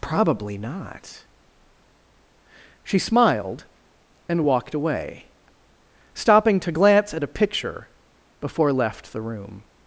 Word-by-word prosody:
"Probably 105 -1 -1
not." 125 - -12 1.6
She 195 - 0
smiled, 240 +5 +1 0.6
and 170 -3 0
walked 130 -1 0
away, 165 - -5 0.9
stopping 215 -2 +5
to 170 - -5
glance 205 +4 +4
at 160 -2 -4
a - - -3
picture 210 -1 -3 0.5
before 150 -3 0
left 120 -5 -3
the 110 - -8
room. 105 -2 -11
160 Hz, 105 wpm, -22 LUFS, -, 1.6 s, stopping